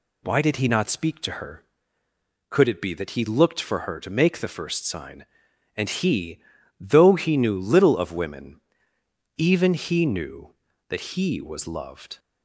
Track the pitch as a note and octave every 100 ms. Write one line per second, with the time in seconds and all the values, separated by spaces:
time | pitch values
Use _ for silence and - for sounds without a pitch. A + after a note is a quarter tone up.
0 | _ _ - A#2+ D3+ C3+ C3 A2 G#2+ -
1 | D#3+ - - - C#2+ D#2 _ _ _ _
2 | _ _ _ _ _ - A#2+ G2+ G2+ F2
3 | G2 - A2 A2+ E3 - - F#2+ - D#2+
4 | F#2 G#2 E3 - A2 - D#2 - - E2
5 | C2+ C#2+ - _ _ _ _ - G#2 -
6 | F#3 A#2 E2+ E2 _ _ _ _ F#2+ D3
7 | F#3 F#3 - D3 A#2 G2 F#2+ E3 F#3+ F2+
8 | F2 E2+ D#2+ C#2+ C#2 C#2+ _ _ _ _
9 | _ _ _ - E3 F#3 F#3 F3 - E3+
10 | D#3+ F#2+ C#2+ C#2 - _ _ _ _ F2
11 | - - F#3+ F#2+ D2 D#2 - D#2+ C2 C2
12 | - - _ _